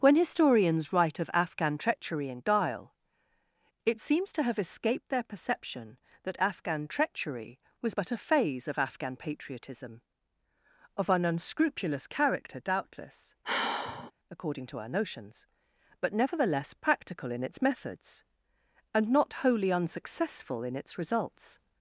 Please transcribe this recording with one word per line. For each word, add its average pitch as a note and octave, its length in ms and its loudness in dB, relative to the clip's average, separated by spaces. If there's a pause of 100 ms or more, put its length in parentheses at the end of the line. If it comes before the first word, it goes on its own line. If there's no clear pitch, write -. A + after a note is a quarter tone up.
When C#4 140 8
historians A3+ 760 4
write F3 280 4
of E3+ 120 -2
Afghan E3+ 460 0
treachery D3 520 -2
and B2 140 -10
guile, D3+ 520 0 (880)
it A3+ 140 2
seems - 340 0
to - 80 0
have A#3+ 160 0
escaped - 520 -4
their B3+ 120 0
perception - 800 -8 (240)
that - 180 -4
Afghan E3+ 460 -2
treachery B2 720 -4 (240)
was A#3 100 0
but G3+ 240 -2
a A3 60 -4
phase D3+ 500 0
of D3 100 -4
Afghan C3+ 380 -4
patriotism, B2+ 840 -10 (960)
of F#3+ 120 0
an F3+ 140 6
unscrupulous E3 840 0
character, - 520 -2
doubtless, - 760 -6 (960)
according C#3+ 380 -6
to C3 100 -8
our A2 100 -6
notions, B2+ 580 -4 (540)
but F3+ 140 0
nevertheless G#3+ 580 2
practical - 600 -2
in B2 120 -2
its - 160 -8
methods, - 640 -2 (680)
and A3 160 2
not C#4+ 320 2
wholly A3 280 4
unsuccessful E3+ 960 -2
in B2 100 -4
its - 240 -8
results. - 600 -4 (220)